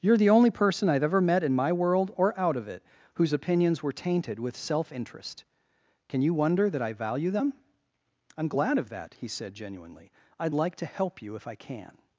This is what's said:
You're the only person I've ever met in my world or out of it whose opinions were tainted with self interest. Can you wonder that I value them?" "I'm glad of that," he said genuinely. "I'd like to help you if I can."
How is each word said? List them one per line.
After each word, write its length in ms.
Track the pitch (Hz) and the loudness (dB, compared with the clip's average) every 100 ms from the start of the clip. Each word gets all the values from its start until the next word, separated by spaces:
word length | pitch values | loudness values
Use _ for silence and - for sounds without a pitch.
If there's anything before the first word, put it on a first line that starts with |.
You're 160 | 185 226 | 4 6
the 120 | 202 | 8
only 200 | 226 240 | 8 6
person 400 | - 202 - 190 | 4 0 2 2
I've 140 | 143 | 4
ever 180 | 151 190 | 2 2
met 220 | 175 180 | 4 2
in 100 | 151 | 2
my 180 | 131 139 | 0 0
world 400 | 175 175 185 190 - | 0 2 2 0 0
or 200 | 190 196 | 0 2
out 200 | 180 131 | -2 -2
of 100 | 104 | -6
it 160 | 92 _ _ _ | -12 _ _ _
whose 200 | - 165 | 0 0
opinions 480 | 143 - 175 175 165 | 2 2 4 4 2
were 120 | 147 | -2
tainted 460 | - 180 175 139 107 | -6 -2 -2 -2 -6
with 180 | 120 - | -6 -8
self 340 | - 156 165 | -4 -4 -2
interest. 540 | 131 113 - - - _ _ _ _ _ _ _ | -8 -10 -12 -16 -16 _ _ _ _ _ _ _
Can 120 | 135 | 0
you 120 | 147 | 2
wonder 360 | 165 151 180 208 | 2 2 2 0
that 120 | 151 | -2
I 100 | 113 | -4
value 400 | 104 110 127 170 | -4 -4 -2 -2
them?" 220 | 202 277 - _ _ _ _ _ _ _ - | -2 -2 -6 _ _ _ _ _ _ _ -8
"I'm 100 | 156 | -4
glad 300 | 135 185 175 | 0 0 -2
of 120 | 113 | -4
that," 260 | 104 82 - | -10 -12 -12
he 80 | 117 | -12
said 260 | - 107 | -8 -10
genuinely. 580 | 101 104 95 82 82 - _ _ _ | -10 -12 -12 -14 -18 -20 _ _ _
"I'd 160 | 165 | -4
like 220 | 147 175 - | -2 -2 -4
to 100 | 156 | -10
help 360 | - 190 - | -4 -6 -6
you 140 | 104 107 | -12 -10
if 100 | - | -12
I 80 | |
can." 460 | 110 - 120 90 _ _ | -16 -12 -12 -14 _ _